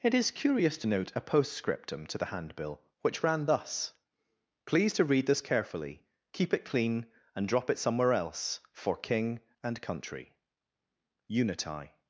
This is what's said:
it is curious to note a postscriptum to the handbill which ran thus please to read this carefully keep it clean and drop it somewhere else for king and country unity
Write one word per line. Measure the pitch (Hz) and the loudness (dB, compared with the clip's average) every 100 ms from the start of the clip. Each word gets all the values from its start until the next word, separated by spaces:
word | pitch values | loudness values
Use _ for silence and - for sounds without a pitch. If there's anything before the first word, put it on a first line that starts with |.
it | 240 | 4
is | 254 - | 4 2
curious | - 285 262 165 - | 0 2 4 2 2
to | |
note | 110 101 92 | 2 2 2
a | 120 | -4
postscriptum | - 156 135 - - 73 - 76 76 | 2 2 2 -2 -2 -2 -4 -10 -8
to | - | -6
the | - | -4
handbill | 95 80 - 76 73 _ _ | -4 -8 -8 -8 -8 _ _
which | 117 - | -4 0
ran | 165 160 | 0 0
thus | 147 135 - - - _ _ _ _ _ _ _ - | 2 0 0 -8 -8 _ _ _ _ _ _ _ 0
please | 160 208 | 2 2
to | - | 2
read | 156 135 | 4 4
this | 135 135 | 4 0
carefully | - 123 - 85 73 73 _ _ _ | 2 0 0 -6 -8 -10 _ _ _
keep | - 180 | -2 0
it | - | 0
clean | - 127 117 117 113 _ _ | 0 0 2 0 -4 _ _
and | - 98 | -4 0
drop | 123 - | 0 0
it | - | 0
somewhere | 131 117 127 | 0 2 4
else | 113 85 - - - _ | 2 0 -6 -8 -8 _
for | - 104 85 | -6 -4 -4
king | - 113 113 120 _ _ | -2 0 0 -6 _ _
and | 120 113 | -8 -6
country | - 82 - 69 64 _ _ _ _ _ _ _ _ _ - | -6 -8 -8 -12 -14 _ _ _ _ _ _ _ _ _ -4
unity | 113 117 85 80 76 76 _ | 0 0 -2 -6 -8 -12 _